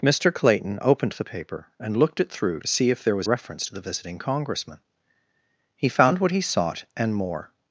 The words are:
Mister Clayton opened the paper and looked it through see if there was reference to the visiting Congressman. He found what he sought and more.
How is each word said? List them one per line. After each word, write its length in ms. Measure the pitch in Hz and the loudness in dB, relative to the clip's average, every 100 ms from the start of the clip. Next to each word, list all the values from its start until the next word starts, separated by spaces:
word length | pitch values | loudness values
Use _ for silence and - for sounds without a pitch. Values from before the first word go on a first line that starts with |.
Mister 280 | 139 147 180 | 2 2 0
Clayton 480 | - 123 104 - 101 | 4 4 4 0 0
opened 300 | 127 139 120 | 2 2 2
the 120 | - | -4
paper 440 | - 92 78 78 - _ | -8 -8 -8 -12 -12 _
and 160 | 110 | -4
looked 240 | 110 160 - | 0 0 0
it 120 | - | -4
through 300 | - 98 82 - | -2 -2 -2 -4
see 240 | - 123 | 0 2
if 140 | 123 | 2
there 100 | 113 | 0
was 140 | 101 | 0
reference 420 | 95 120 - 80 | 0 -2 -4 -12
to 100 | - | -10
the 80 | 98 | -8
visiting 360 | 95 95 - 90 | -8 -8 -8 -8
Congressman. 640 | - 139 135 95 - 76 _ _ _ _ _ _ _ _ _ _ | -4 -4 -4 -6 -8 -18 _ _ _ _ _ _ _ _ _ _
He 120 | 131 | 0
found 300 | - 131 180 | 4 4 4
what 120 | 92 | 0
he 100 | 92 | 0
sought 420 | - - 82 - - - | 0 0 0 -2 -12 -4
and 180 | 113 | -2
more. 360 | 104 92 80 - _ _ | 0 -2 -4 -10 _ _